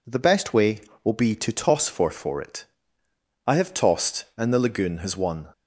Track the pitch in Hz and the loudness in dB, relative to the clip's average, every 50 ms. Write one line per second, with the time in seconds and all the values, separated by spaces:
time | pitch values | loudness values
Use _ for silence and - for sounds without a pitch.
0 | _ - 120 127 131 170 196 190 - - - 113 104 107 107 101 - _ - _ | _ -6 -6 2 4 4 4 4 0 2 2 4 4 4 2 -2 -12 _ -20 _
1 | _ 113 113 110 120 113 107 - - - 113 - - - 151 147 - - - - | _ -2 0 2 0 0 0 0 -4 -4 -4 0 2 2 2 2 0 -6 0 0
2 | 90 80 - - - 71 69 71 - - - - - _ _ _ _ _ _ _ | 0 0 -2 -6 -8 -6 -6 -6 -8 -10 -14 -18 -18 _ _ _ _ _ _ _
3 | _ _ _ _ _ _ _ _ _ 120 135 170 185 180 - - - 98 85 - | _ _ _ _ _ _ _ _ _ 0 2 2 0 -2 -2 2 2 2 2 2
4 | - - - - - _ _ - 113 120 123 123 123 120 104 - 95 90 85 82 | -2 -6 -8 -10 -14 _ _ -4 -2 0 0 2 0 0 0 -2 -2 -2 -2 -6
5 | 85 95 92 95 92 87 82 80 76 - _ _ _ | -8 -8 -4 -2 -2 -4 -4 -6 -10 -16 _ _ _